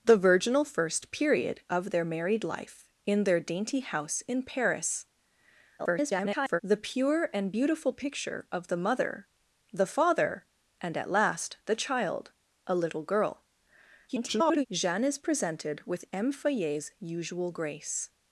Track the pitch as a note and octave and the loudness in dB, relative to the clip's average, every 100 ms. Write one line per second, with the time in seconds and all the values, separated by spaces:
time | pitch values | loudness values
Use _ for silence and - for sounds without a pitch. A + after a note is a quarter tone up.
0 | - A3 F#3 F#3 A#3 C4+ D4 - D#3+ - | 8 8 8 6 4 2 2 -2 -2 -2
1 | - - D4 G3 A#2 - - F3 F#3+ F3 | -6 -2 2 2 0 -6 -2 -2 0 -2
2 | E3 D#3+ E3+ A3 E3+ - - - - _ | 0 -2 0 0 -2 -6 -10 -18 -20 _
3 | - G#3 G3+ F3 - F3 A3 C4+ - D#3 | 0 2 4 2 2 -4 -2 -2 -2 -4
4 | D3+ - - B3+ B3+ - A3 E3 - - | -4 -6 -2 -4 -4 0 0 0 -2 -4
5 | - _ _ _ _ _ _ - D3 F3 | -8 _ _ _ _ _ _ -4 -2 0
6 | D4 F#3 G3+ D4 C#4 E3+ F#3 G#3 - B3+ | 0 0 0 -2 0 -2 2 0 0 0
7 | C4+ D#4 E4 G3+ G3 G#3 C#4+ D#4+ C4+ B3 | 2 2 0 -2 -2 0 0 2 -2 -2
8 | C#4 - - - - F3+ F3 F3 F#3 B3+ | -8 -6 -8 -10 -6 -8 -4 -2 0 0
9 | - - - _ _ _ _ F#3 F#3+ - | -2 -4 -14 _ _ _ _ 0 0 4
10 | E4 D#4+ D3+ F#3+ _ _ _ _ F3 D3+ | 4 4 2 -2 _ _ _ _ -6 -6
11 | - G3 G3+ E3 - - - A3 - B3+ | 0 2 2 0 -8 -8 -4 -2 0 0
12 | F3+ - - _ _ _ - F3+ E3+ D#3+ | 0 -4 -8 _ _ _ -2 0 0 -4
13 | D3+ G3+ F3 - _ _ _ - - - | 0 0 0 -4 _ _ _ -20 -20 -20
14 | _ B3+ A#3+ G#3+ D#4+ D#4+ C4 F3 F#3 F3+ | _ -6 -2 2 4 4 0 -2 0 2
15 | C4+ C#4+ - C#4+ F3+ D#3+ D#3 D3+ - F3 | 0 0 -2 0 0 -2 -6 -6 -4 -6
16 | - F#3 B3 C#4 D4 C4 D#3 D3 D3 _ | -4 -2 -2 0 -2 0 0 -2 -6 _
17 | E3+ E3+ D#3+ F3 F3 E3+ D#3 D3 - - | -8 -6 -6 -4 -4 -4 -6 -6 -8 -8
18 | - _ _ | -8 _ _